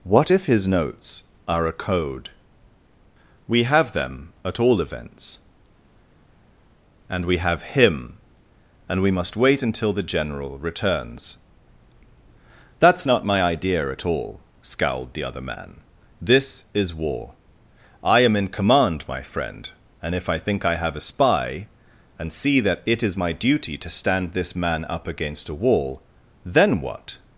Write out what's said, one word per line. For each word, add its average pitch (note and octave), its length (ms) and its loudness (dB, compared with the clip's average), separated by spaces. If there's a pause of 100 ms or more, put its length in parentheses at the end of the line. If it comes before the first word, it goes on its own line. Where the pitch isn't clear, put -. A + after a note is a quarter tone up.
What A2 280 2
if F#3+ 160 2
his G#2+ 200 2
notes F2 580 -2 (220)
are E2+ 220 -2
a D#2+ 60 -4
code? D2+ 580 -4 (1160)
We A#2 160 4
have C#3+ 300 2
them, C2 400 -6 (100)
at F#2 160 -4
all A#2 200 4
events; - 600 -8 (1700)
and F2+ 160 -4
we F2 140 2
have E2+ 240 0
him; D#2+ 560 2 (680)
and F#2 160 0
we G2 80 4
must F#2 280 -2
wait C3+ 240 4
until A2 320 0
the G2+ 80 -2
General D2 560 -4
returns." D2 800 -4 (1400)
"That's E3+ 260 6
not B2 180 4
my G2 180 4
idea E2+ 480 2
at C2+ 140 -8
all!" B1+ 380 -2 (180)
scowled C2 540 -2
the D2 100 -6
other C2 160 -6
man. G1+ 400 -12 (400)
"This B2 540 2
is F#2+ 200 0
war. C2+ 420 -6 (680)
I G#2+ 160 4
am A#2 160 4
in G2 140 0
command, G2+ 580 2
my C2 140 -8
friend, A1 480 -10 (320)
and F2 120 -4
if F2+ 140 -4
I E2 100 0
think G2+ 280 -2
I E2+ 100 2
have E2 220 -4
a - 100 -2
spy, E2+ 600 0 (480)
and E2 120 -6
see C#3+ 300 4
that F#2+ 260 2
it A2+ 160 0
is G2 160 -2
my F2 140 -2
duty E2+ 480 -2
to - 120 -10
stand F#2 420 -2
this F2+ 240 -2
man E2+ 300 -2
up E2 200 -8
against D#2 420 -6
a D#2 60 -8
wall, D2+ 480 0 (420)
then C3+ 360 2
what? - 380 -10 (200)